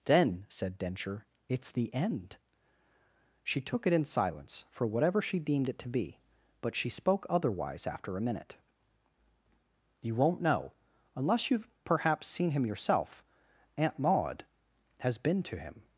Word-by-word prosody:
"Then," 90 +3 +6
said 95 0 -3
Densher, 95 +2 -5 0.2
"it's 130 0 -2
the 120 -3 -2
end." - - -2 1.1
She 140 - 0
took 215 - -3
it 185 - +5
in 160 -3 +5
silence - - 0
for 120 - -1
whatever 155 - +3
she 190 -2 -1
deemed 145 -4 +1
it 130 - -5
to 125 - -8
be; 120 -7 -3 0.4
but - - -3
she 120 - +1
spoke 190 +10 +1
otherwise 140 - 0
after 95 - -5
a - - -4
minute. 115 -3 -4 1.4
"You 115 -1 -3
won't 155 +9 +4
know, 160 -3 +2 0.4
unless 220 - +2
you've 235 -2 +1 0.2
perhaps 160 -2 +2
seen 175 -1 +2
him 140 -4 +2
yourself, 105 - 0 0.5
Aunt - - +1
Maud - - +2 0.5
has 125 -3 0
been 170 +8 +2
to - - -6
him." - - -13
135 Hz, 150 wpm, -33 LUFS, 115-170 Hz, 1.4 s, Then